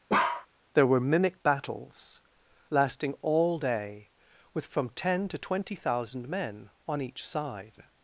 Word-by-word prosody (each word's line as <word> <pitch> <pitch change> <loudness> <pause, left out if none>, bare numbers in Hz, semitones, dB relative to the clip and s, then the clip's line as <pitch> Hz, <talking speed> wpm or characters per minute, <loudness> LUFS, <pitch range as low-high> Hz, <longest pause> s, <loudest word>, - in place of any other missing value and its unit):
There 140 -3 +9
were 130 0 +6
mimic 170 +7 +3
battles, 145 -1 -1 0.5
lasting 140 0 +2
all 165 +2 +3
day, 105 -7 -3 0.5
with - - -3
from 125 - -1
ten 185 - 0
to - - -6
twenty 195 +2 -3
thousand 120 - -3
men 110 - -5 0.2
on 145 -2 -1
each 125 - -6
side. 110 - -5
140 Hz, 125 wpm, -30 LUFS, 120-170 Hz, 0.5 s, There